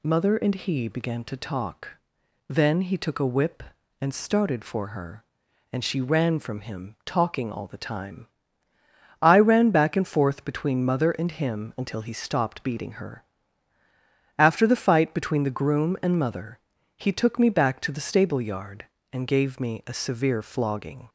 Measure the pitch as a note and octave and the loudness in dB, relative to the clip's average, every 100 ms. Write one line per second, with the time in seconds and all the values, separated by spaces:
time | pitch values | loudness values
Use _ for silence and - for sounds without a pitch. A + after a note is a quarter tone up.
0 | D3+ D#3+ G3 G#3+ G3+ F#3+ - D3 A2+ B2+ | 2 2 2 2 0 0 -2 -2 -2 -6
1 | B2 A#2 A#2 C3 - C#3 G#2 - - - | -6 -6 -6 -10 -6 -4 -4 -8 -18 -20
2 | _ _ _ _ - C3+ D3 E3 F#3 F#3 | _ _ _ _ -4 2 4 2 0 -2
3 | - - C3+ B2 D#3 _ - _ _ _ | -2 -2 0 2 0 _ -20 _ _ _
4 | C#3 - - G#3 G3+ A#2+ - A2+ G2 G#2 | -6 -6 -2 0 0 -4 -4 -6 -6 -8
5 | F2 G#2 _ _ _ _ _ B2 - C3+ | -12 -14 _ _ _ _ _ -6 -4 -4
6 | B2+ D#3 E3 D#3+ - G#2 A2+ F#2 F#2 - | 0 2 2 0 -4 -10 -8 -12 -12 -14
7 | - F#3 E3+ D#3 A2+ G2+ G2 - - G#2+ | -4 0 0 -2 -6 -6 -10 -12 -8 -6
8 | G2 A2 A#2 _ _ _ _ _ _ _ | -8 -12 -20 _ _ _ _ _ _ _
9 | _ _ D#3+ F#3 G#3+ A3+ A#3 F3 D3+ F#3+ | _ _ 6 8 8 6 6 6 4 2
10 | F#3 D#3+ C#3 C#3 - - D3 B2+ B2+ C3 | 0 2 2 0 -8 -4 -2 0 0 2
11 | D#3+ - E3+ D#3 C#3 G#2+ A2 - C3 A2 | 0 0 -4 -4 -4 -4 -8 -8 -8 -8
12 | A2 A2+ - C#3 A2 - C3 A#2 G2+ G#2+ | -8 -12 -4 -2 -2 -4 -6 -6 -8 -10
13 | G2+ A#2 _ _ _ _ _ _ _ _ | -14 -14 _ _ _ _ _ _ _ _
14 | _ _ _ - D#3 - A3 B3 - D#3+ | _ _ _ 4 4 6 4 4 6 4
15 | E3 F3 - D3+ C#3+ B2 C#3 D3 D#3+ F#3 | 4 -2 -2 0 0 0 0 2 0 0
16 | F3+ F3 B2+ G2+ G#2 A#2+ _ _ _ _ | 0 0 0 -4 -12 -16 _ _ _ _
17 | G3+ - A#3+ - A#3+ F#3+ C3+ - - C#3+ | -4 2 0 4 2 4 2 0 -8 -6
18 | - - F#3+ C#3 A2 F#2+ G2 G2+ - _ | 0 2 2 0 -2 -6 -10 -16 -18 _
19 | _ B2+ B2 C3+ C#3 C3 A#2+ A2+ - - | _ -8 0 0 0 -2 -6 -6 -8 -8
20 | - A#2 C3+ A2+ - - A2 G#2 D#2+ - | -6 -2 0 0 -4 -2 -2 -2 -8 -16
21 | A2+ | -18